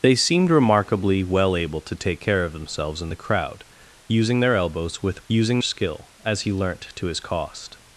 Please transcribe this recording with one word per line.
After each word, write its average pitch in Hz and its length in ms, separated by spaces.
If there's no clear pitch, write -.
They 131 140
seemed 170 340
remarkably 104 720
well 95 320
able 80 260
to - 140
take 87 240
care 98 240
of 80 100
themselves 78 500
in 82 80
the 82 80
crowd, - 480
using 113 320
their 123 160
elbows 82 460
with 95 260
using 113 340
skill, - 460
as 107 160
he 104 100
learnt 95 440
to - 100
his 82 160
cost. - 560